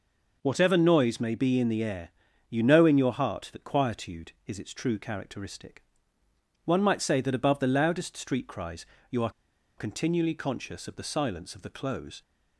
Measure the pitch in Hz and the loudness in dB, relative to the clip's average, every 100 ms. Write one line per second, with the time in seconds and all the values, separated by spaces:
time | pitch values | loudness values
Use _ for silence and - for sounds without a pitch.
0 | _ _ _ _ 139 127 180 185 165 165 | _ _ _ _ -2 2 4 6 6 6
1 | 120 113 113 113 131 127 120 110 113 92 | 4 0 -4 0 2 2 2 0 -2 -6
2 | 85 _ _ _ _ 113 117 156 165 143 | -12 _ _ _ _ 2 6 8 8 6
3 | 127 117 127 92 - - - 143 131 104 | 4 0 -4 -4 -12 -18 -4 0 0 -4
4 | - 82 80 _ - 95 - - 131 107 | -10 -12 -14 _ -12 -10 -12 -6 -4 -4
5 | - 101 - - 98 - - - _ _ | -6 -10 -10 -12 -12 -14 -18 -20 _ _
6 | _ _ _ _ _ _ - 180 202 170 | _ _ _ _ _ _ -2 2 2 0
7 | - 139 131 127 139 139 131 135 160 175 | 0 0 0 0 2 2 2 2 2 -2
8 | 175 - - 131 - - 85 87 - _ | -8 -14 -6 -6 -6 -10 -10 -10 -16 _
9 | _ 123 113 - _ _ _ _ 110 - | _ -2 -2 -4 _ _ _ _ -10 -4
10 | 165 170 165 160 139 117 - 87 - - | 0 0 0 -2 -4 -6 -8 -12 -12 -12
11 | - 156 139 85 87 98 - - 135 101 | -6 -4 -2 -4 -10 -14 -14 -10 -8 -8
12 | 71 - _ _ _ | -10 -16 _ _ _